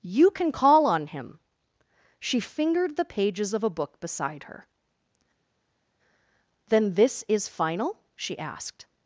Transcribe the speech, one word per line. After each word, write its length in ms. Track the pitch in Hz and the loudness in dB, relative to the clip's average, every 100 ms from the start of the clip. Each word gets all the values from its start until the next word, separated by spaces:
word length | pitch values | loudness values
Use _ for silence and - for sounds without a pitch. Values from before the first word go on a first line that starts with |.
You 280 | 175 208 370 | -4 4 4
can 200 | - 330 | 4 -4
call 360 | - 269 311 285 | 2 6 6 6
on 180 | 165 147 | 0 -2
him." 340 | 143 120 160 _ _ _ _ _ _ _ _ | -10 -12 -16 _ _ _ _ _ _ _ _
She 200 | - 247 | -4 -4
fingered 560 | - - 311 339 359 294 | -4 -2 0 2 0 -2
the 80 | |
pages 480 | 349 - 202 185 202 | -4 0 -2 0 -4
of 120 | 214 | -2
a 60 | 220 | -2
book 300 | 160 143 _ | -2 -6 _
beside 440 | 165 - 147 151 | -12 -6 -6 -6
her. 220 | - - - _ _ _ _ _ _ _ _ _ _ _ _ _ _ _ _ _ _ _ _ | -16 -18 -20 _ _ _ _ _ _ _ _ _ _ _ _ _ _ _ _ _ _ _ _
"Then 280 | 220 208 | 2 2
this 280 | 175 254 - - | 4 2 2 -2
is 180 | 214 - | -2 -2
final?" 540 | - 160 170 294 453 _ - | -2 -2 0 -6 -8 _ -14
she 200 | - - | -10 -8
asked. 500 | 151 - - _ - _ | -10 -10 -14 _ -20 _